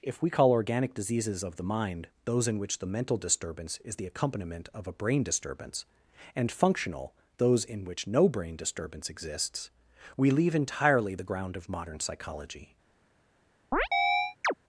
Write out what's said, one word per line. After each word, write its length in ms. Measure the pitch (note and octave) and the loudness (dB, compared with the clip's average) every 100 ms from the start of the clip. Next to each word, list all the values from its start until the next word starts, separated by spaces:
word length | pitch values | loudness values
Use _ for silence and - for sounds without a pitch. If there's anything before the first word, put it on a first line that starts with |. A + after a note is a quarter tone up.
If 180 | C3+ - | -8 -2
we 120 | E3 | 0
call 180 | - C3+ | 6 8
organic 460 | A#2+ G#2+ A#2 C3 | 8 4 2 0
diseases 480 | - G2+ A#2 A2 F#2+ | -2 0 0 0 -2
of 140 | F#2+ E2+ | -6 -4
the 140 | F2+ | -2
mind 360 | A2 G#2 E2+ D#2+ _ | 0 -2 -4 -10 _
those 220 | - A#2+ A#2+ | 0 2 2
in 100 | G#2+ | 0
which 220 | G2+ - | -2 -4
the 80 | F#2 | -4
mental 300 | G#2 B2+ A#2+ | -4 0 -2
disturbance 600 | F2 - E2+ D#2+ E2 - | 0 0 -2 -8 -10 -10
is 120 | - - | -10 -8
the 100 | F#2 | -8
accompaniment 600 | - C#3+ A#2 E2+ E2+ - | -2 0 0 -6 -8 -10
of 140 | - F#2 | -10 -10
a 60 | |
brain 280 | F2 G#2 C#3 | -4 0 2
disturbance, 640 | F#2 - C#2+ C2+ B1+ - - _ _ - - | 2 -2 -4 -10 -8 -10 -12 _ _ -20 -10
and 160 | - A#2 | -2 -2
functional 640 | - F#3 F#3 - D2 C2 _ _ - | 4 2 4 -2 -6 -10 _ _ 2
those 280 | B2 B2 | 4 4
in 180 | - A2 | 2 -8
which 240 | F2+ F2+ - | -8 -8 0
no 220 | A#2+ F#3 | 4 4
brain 260 | A2 E2+ | 4 -6
disturbance 540 | E2 E2 - D#2 E2 - | -6 -6 -6 -8 -10 -12
exists, 640 | E2 D#2+ D2+ - - - _ _ _ - | -10 -8 -6 -6 -6 -14 _ _ _ -12
we 140 | - C3+ | 2 4
leave 260 | C#3 E3+ | 6 4
entirely 600 | D#3 C3+ - D3 C3 G2+ | 2 0 4 6 6 4
the 160 | F#2+ F#2+ | -4 -4
ground 280 | F#2+ F#2+ F#2 | -4 -4 -6
of 140 | F2 | -6
modern 300 | F2 E2+ D#2 | -8 -8 -8
psychology. 720 | - E2 - D2+ D2 D2 C#2 _ _ _ _ _ _ _ _ _ _ E4 F5+ G5 G5+ G5+ G#5 - - - | -8 -8 -10 -10 -10 -14 -18 _ _ _ _ _ _ _ _ _ _ -4 -2 0 2 0 -2 -4 -4 -4